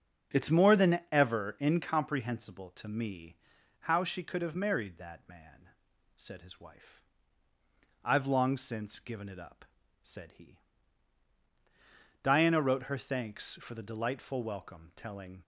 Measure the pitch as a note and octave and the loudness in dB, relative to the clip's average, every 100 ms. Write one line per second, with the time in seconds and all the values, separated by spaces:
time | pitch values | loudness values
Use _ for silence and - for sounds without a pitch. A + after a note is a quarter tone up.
0 | _ _ _ C#3 - E3 G3 G#3 F#3 E3+ | _ _ _ 0 4 6 8 8 6 4
1 | - D3 C3 A2 G2+ - C#3+ E3+ - D#3 | 2 4 4 4 -2 -2 2 2 2 -2
2 | C3+ C#3+ A2 A#2 - F#2 F#2 - G#2 G#2+ | 0 -4 -2 -6 -8 -12 -14 -12 -8 -4
3 | A2+ F#2 E2 - _ _ _ _ - E3 | -4 -8 -14 -20 _ _ _ _ 0 0
4 | F#3 - D#3+ F3+ E3+ E3 G3+ E3+ G2+ E2+ | 0 -6 -6 -4 -4 -4 -2 -2 -4 -10
5 | E2+ E2 - F2 D#2 C2+ F2 _ _ _ | -14 -14 -18 -20 -20 -20 -20 _ _ _
6 | _ _ - F#2 F2 - E2 - - - | _ _ -12 -12 -14 -18 -20 -20 -20 -20
7 | _ _ _ _ _ _ _ _ _ _ | _ _ _ _ _ _ _ _ _ _
8 | A2+ C#3 C3+ C3 B2+ C3+ - A2 G#2+ - | 0 2 4 2 2 0 -4 -6 -6 -10
9 | - A2 G2+ F2+ E2 - - _ _ _ | -10 -10 -10 -12 -14 -18 -20 _ _ _
10 | - - E2 - E2 - _ _ _ _ | -14 -12 -14 -18 -20 -20 _ _ _ _
11 | _ _ _ _ _ _ _ _ - - | _ _ _ _ _ _ _ _ -20 -20
12 | - _ C3+ C#3+ E3 E3 C3+ C3 - C3+ | -20 _ 4 6 6 4 4 0 -2 -6
13 | - C3 A2 G#2 - - - A2+ G#2 A2 | -4 -4 -4 -8 -8 -8 -10 -10 -8 -2
14 | A#2 C3 - C3 A2 G2+ - E2+ D#2+ - | -2 -2 -6 -4 -4 -6 -8 -18 -18 -14
15 | A2+ G2+ F#2 F#2 | -10 -10 -12 -14